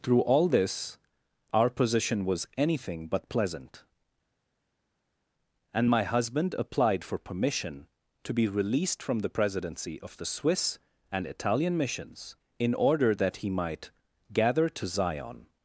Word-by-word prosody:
Through 125 0 +5
all 145 +8 +5
this 95 - +1 0.6
our 115 +3 +6
position 115 -4 +1
was 90 -2 -1
anything 130 - -1
but 95 +4 -3
pleasant, 90 - -3 1.9
and 120 +2 +3
my 115 -2 +5
husband 120 - 0
applied - - +1
for - - -5
permission 70 0 -3 0.4
to - - -4
be 115 -1 +3
released 105 - 0
from 115 - -1
the - - -2
Presidency 95 -6 -3
of - - -14
the - - -9
Swiss - - +1 0.3
and - - -3
Italian 170 +6 0
Missions, 140 -6 -4 0.2
in 120 0 +1
order 130 -7 +4
that 95 -3 0
he 105 - -5
might 85 -4 -4 0.4
"gather 125 +9 +3
to 105 - -6
Zion." 90 -5 -3
115 Hz, 135 wpm, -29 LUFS, 95-125 Hz, 1.9 s, our